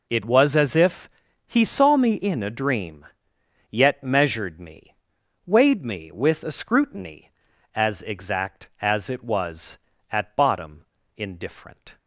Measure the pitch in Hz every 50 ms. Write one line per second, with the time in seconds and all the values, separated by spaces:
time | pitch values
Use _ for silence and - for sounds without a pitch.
0 | _ _ 117 113 101 113 120 131 143 147 135 156 147 127 - 160 170 185 - -
1 | - - _ _ _ _ _ _ _ _ - 240 226 - - - 277 285 294 277
2 | 254 233 214 - 180 202 175 123 101 104 117 113 135 143 131 107 92 82 78 73
3 | 71 - _ _ _ _ _ _ _ _ _ _ _ _ - 113 131 143 143 _
4 | - 131 131 139 147 139 - 117 104 90 78 80 90 80 78 - _ _ _ _
5 | _ _ _ _ _ _ _ _ _ 175 190 226 277 285 269 196 139 117 101 85
6 | 80 80 82 92 123 156 160 - - 151 - - - - 233 277 294 - - -
7 | - 160 - - _ _ _ _ _ _ _ _ _ _ _ 110 110 110 104 -
8 | - - 104 90 101 95 101 92 95 95 _ _ - _ _ _ 104 104 107 107
9 | 98 - 127 123 - 120 110 98 90 85 82 80 - - - _ _ _ _ _
10 | _ _ - 107 101 _ _ - 143 135 104 87 82 78 76 76 _ _ _ _
11 | _ _ _ - 107 98 92 85 92 87 - - - - - _ _ - - _
12 | _